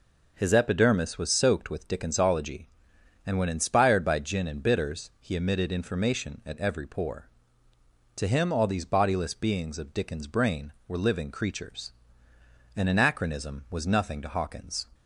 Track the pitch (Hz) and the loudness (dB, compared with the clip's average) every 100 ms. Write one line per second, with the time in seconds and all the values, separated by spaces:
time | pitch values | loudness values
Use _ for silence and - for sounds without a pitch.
0 | _ _ _ - 95 110 117 90 117 98 | _ _ _ -4 4 4 4 4 6 4
1 | 82 - 82 - 131 104 - - - 92 | 0 -4 -2 2 4 2 -2 -10 -6 -4
2 | 85 78 92 82 78 69 - _ _ _ | -2 2 2 2 -2 -10 -16 _ _ _
3 | - _ - 95 90 82 - 120 131 101 | -20 _ -4 0 0 -2 2 4 6 4
4 | 80 76 73 98 85 73 90 117 73 78 | 2 0 0 -4 -4 -2 2 2 0 -6
5 | - _ - 90 90 95 87 90 85 90 | -14 _ -6 -2 0 0 0 -2 -4 -2
6 | 110 127 73 73 - 76 101 92 71 - | 0 -2 -6 -12 -12 -4 -4 -4 -8 -6
7 | 80 - - _ _ _ _ _ _ _ | -6 -6 -16 _ _ _ _ _ _ _
8 | _ - 92 135 175 139 107 95 82 95 | _ -6 0 0 2 2 2 0 0 2
9 | 101 95 82 - 110 98 80 76 73 101 | 4 2 -2 -2 -2 0 -4 -8 -6 -6
10 | 92 82 73 107 123 78 73 - - 87 | -6 -6 -4 0 0 -2 -8 -16 -6 0
11 | 107 87 71 - 104 - - - - _ | 0 0 -6 -4 -4 -4 -12 -14 -16 _
12 | _ - - - - - - - 92 95 | _ -20 -20 -20 -20 -20 -12 -2 2 4
13 | 135 - 85 73 73 69 - 85 80 107 | 4 2 -4 -4 -8 -10 -8 -6 0 0
14 | 98 76 71 87 76 - - - - _ | 0 -8 -6 -4 -4 -8 -10 -10 -12 _